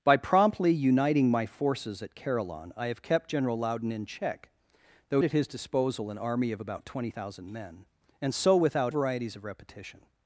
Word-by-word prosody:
"By 140 -1 +8
promptly 190 +2 +5
uniting 140 -2 +4
my 115 -1 +2
forces 125 -6 -3
at - - -12
Carillon, 90 - -5
I 120 - -4
have 120 -2 -6
kept 165 0 0
General 130 -6 0
Loudon 115 0 -3
in 110 -2 -6
check, - - -7 0.6
though 140 -1 +3
at 160 - +2
his 150 -3 +2
disposal 130 -5 -3
an 105 - -9
army 120 +1 -1
of 110 - -7
about - - -9
twenty 120 -4 -6
thousand 95 -2 -11
men;" 95 -5 -13 0.4
and 135 -3 -2
so 190 0 +5
without 150 -6 +2
varieties 125 -6 -2
of 100 - -17
repetition. 100 -2 -14
120 Hz, 180 wpm, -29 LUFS, 110-140 Hz, 0.6 s, By